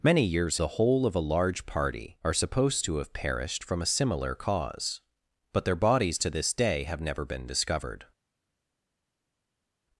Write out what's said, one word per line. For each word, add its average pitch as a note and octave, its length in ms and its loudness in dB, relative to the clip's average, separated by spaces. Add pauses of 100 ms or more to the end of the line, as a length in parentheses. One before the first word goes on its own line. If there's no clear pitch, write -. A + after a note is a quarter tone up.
Many D#3+ 200 6
years E2+ 360 2
the D#2+ 180 0
whole B2+ 320 4
of F#2+ 80 0
a D#2+ 160 0
large F2+ 360 0
party C2 580 -4
are E2 100 0
supposed C3 500 0
to E2 120 -2
have C#2+ 160 -4
perished C2 500 -4
from F2 180 -2
a E2+ 120 0
similar C#2+ 420 0
cause, - 680 -4 (520)
but G2+ 120 0
their F#2 120 2
bodies G#2+ 420 2
to F2 120 0
this D#2 220 -2
day F#2+ 300 0
have D#2 180 -6
never D2+ 240 -4
been C2 220 -8
discovered. C2+ 600 -4 (1900)